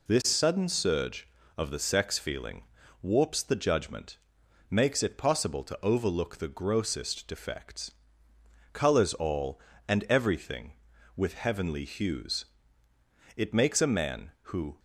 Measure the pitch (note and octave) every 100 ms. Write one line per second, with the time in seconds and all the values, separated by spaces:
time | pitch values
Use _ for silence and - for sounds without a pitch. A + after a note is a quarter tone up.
0 | - A#2 - - D#3 F#3 F#3 - F#2+ D2+
1 | C2 - - _ - - D2 C#2+ - F#2+
2 | - - - C2+ A#1 G1+ - - - -
3 | F2+ A#2 D#3 - - A2+ G2 D#2+ - G#1+
4 | - - _ _ _ _ _ G2 C#3 -
5 | G#2 - C#3 D#3 F2 C#2+ C2+ - G2 A#2+
6 | A2+ F2 E2+ - D#2+ - F#2 A2+ G#2 -
7 | - - - - - A#1+ - - - _
8 | _ _ _ - - - _ - C#3+ C#3+
9 | F#2 - D#2+ D2 C2+ - - - - G#2
10 | - C3 A#2 E2+ - A#1+ B1 - - -
11 | - - F#2+ - A#2+ G2+ F2 D2 C#2+ -
12 | G2+ C2+ - - - _ _ _ _ _
13 | _ _ - - G#2 A2 C#3+ - D#3 G2
14 | D2 A#1 G1+ _ - F#2 D2+ -